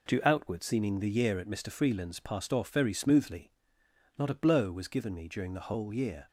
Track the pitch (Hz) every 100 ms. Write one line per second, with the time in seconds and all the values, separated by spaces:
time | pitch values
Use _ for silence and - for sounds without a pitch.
0 | - 127 147 151 - 85 - 117 104 98
1 | 104 110 117 95 95 98 - - 143 101
2 | 87 82 - 101 - 127 98 147 123 95
3 | - 147 127 87 - _ _ _ _ _
4 | _ - 139 - 160 156 98 90 90 135
5 | 113 87 82 - 90 92 - 113 107 110
6 | 127 76 -